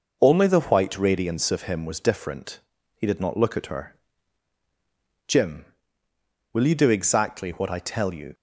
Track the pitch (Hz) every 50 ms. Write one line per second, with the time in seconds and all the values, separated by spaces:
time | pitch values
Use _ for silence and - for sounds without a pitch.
0 | _ _ _ _ - 131 156 180 196 190 185 170 - - - 95 95 - - 95
1 | 98 98 95 90 92 87 85 78 - - 95 87 - - 90 80 80 80 80 -
2 | - 120 104 - - - 69 67 - - - - _ _ _ _ _ _ _ _
3 | - 101 98 - 92 87 - 104 113 107 - - - - - 69 69 - _ _
4 | _ _ _ _ _ _ _ _ _ _ _ _ _ _ _ _ _ _ _ _
5 | _ _ _ _ _ - - 143 107 85 76 73 - _ _ _ _ _ _ _
6 | _ _ _ _ _ _ _ _ _ _ _ 113 123 151 170 139 151 123 110 98
7 | 92 - - 110 107 - - - 98 90 82 - 98 87 90 87 - - - 117
8 | 104 95 90 76 71 69 - _